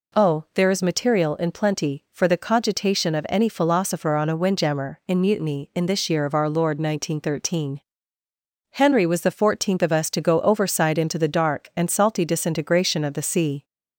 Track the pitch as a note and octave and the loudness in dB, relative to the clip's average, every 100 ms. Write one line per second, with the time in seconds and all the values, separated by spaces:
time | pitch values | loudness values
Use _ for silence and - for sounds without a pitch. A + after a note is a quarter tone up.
0 | _ G#3+ G3 D#3 - - F#3+ F#3+ F3+ - | _ 2 2 2 -2 2 2 2 0 0
1 | B3 A3 D#3 - E3+ - G#3+ G3 D3+ C#3 | 0 2 0 0 -4 0 -2 0 -2 -4
2 | _ - F3 F3 - A3+ A3+ F#3+ G3 G3+ | _ -2 0 0 0 0 0 -2 -2 0
3 | F3 D#3 - G3 A3+ - E3 E3+ G3 F3 | 0 -2 -2 0 0 0 0 0 0 -4
4 | D#3+ D3+ D3+ D#3+ F#3 G3 D#3 C#3+ C3+ D#3 | 0 0 0 0 -2 0 0 -2 -6 -10
5 | - F#3 F#3+ G#3 D#3 C#3+ C#3+ - F3 G3+ | -4 0 2 0 -2 -6 -6 -4 -2 -2
6 | - D#3 D3 D3+ D3+ D#3 D#3+ D3+ D#3 D3+ | 0 0 0 0 0 0 0 0 -2 -4
7 | - D3+ D#3 C#3+ - E3+ C#3+ C#3 _ _ | -4 -4 -4 -4 -4 -4 -4 -8 _ _
8 | _ _ _ _ _ _ _ - C#4 C4+ | _ _ _ _ _ _ _ 0 2 4
9 | E3+ F3 F3+ - G#3+ G#3 - F#3 E3 D#3+ | 2 2 -2 2 0 2 -2 0 2 0
10 | D#3+ - D#3 D#3+ - G#3+ F#3+ - D#3+ D#3 | 0 -2 2 2 2 2 0 0 0 2
11 | D#3+ D#3 D#3+ E3+ D#3+ C#3 - - E3+ - | 0 0 0 0 0 -2 -6 -4 -2 2
12 | G#3 G#3+ D#3+ E3 F3 D#3+ D3+ F3 F#3 E3+ | 2 2 -2 -2 -2 -4 0 0 2 -2
13 | D3 C#3+ - F3+ D#3 C#3+ _ _ _ | -4 -4 -4 -2 -2 -4 _ _ _